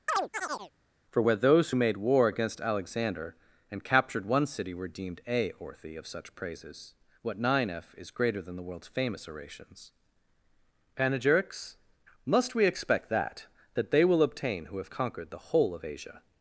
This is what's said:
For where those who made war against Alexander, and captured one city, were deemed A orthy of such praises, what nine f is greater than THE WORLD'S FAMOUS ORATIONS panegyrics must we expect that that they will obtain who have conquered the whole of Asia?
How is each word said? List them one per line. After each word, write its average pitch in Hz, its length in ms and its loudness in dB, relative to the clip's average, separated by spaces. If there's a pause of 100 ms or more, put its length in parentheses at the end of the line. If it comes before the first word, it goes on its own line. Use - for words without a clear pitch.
(1080)
For 123 120 2
where 113 160 4
those 143 340 6
who - 80 -2
made 113 220 2
war 120 300 4
against 110 340 -2
Alexander, 98 720 -4 (340)
and 101 140 -8
captured 120 420 2
one 135 200 2
city, 92 280 -8
were 90 140 -6
deemed 90 400 -10
A 120 320 -2
orthy 80 380 -12
of 78 100 -12
such - 260 -12
praises, 80 600 -12 (280)
what 104 160 -6
nine 123 320 0
f 85 280 -10
is - 120 -14
greater 113 320 0
than 90 140 -10
THE 90 80 -8
WORLD'S 87 240 -10
FAMOUS 120 400 -4
ORATIONS - 640 -16 (1040)
panegyrics 135 800 2 (480)
must 247 320 2
we 214 100 6
expect - 440 0
that - 380 -2 (260)
that - 180 0
they 156 140 6
will 175 160 6
obtain 113 440 0
who 95 120 -8
have 92 140 -8
conquered 107 420 -6
the - 180 -14
whole 120 240 4
of 80 100 -10
Asia? - 380 -10 (180)